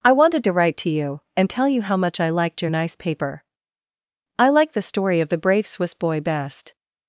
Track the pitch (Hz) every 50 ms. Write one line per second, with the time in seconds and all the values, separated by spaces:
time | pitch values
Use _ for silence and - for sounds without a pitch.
0 | - 240 262 269 302 339 330 302 233 202 175 180 170 170 156 - - 175 156 156
1 | 147 143 139 147 _ _ _ - 190 190 - 240 262 277 277 240 208 196 202 185
2 | 185 175 - - 170 165 165 175 170 165 _ - 175 160 156 160 165 165 - _
3 | - 175 156 _ 151 139 143 151 _ _ _ _ _ _ _ _ _ _ _ _
4 | _ _ _ _ _ _ _ - 240 269 285 302 311 311 - 214 190 - - 202
5 | 196 196 180 165 160 151 180 160 - 190 190 208 208 - - - 180 175 - _
6 | 180 165 160 156 147 165 156 147 139 143 - - - - _ _ _ _ _ _
7 | _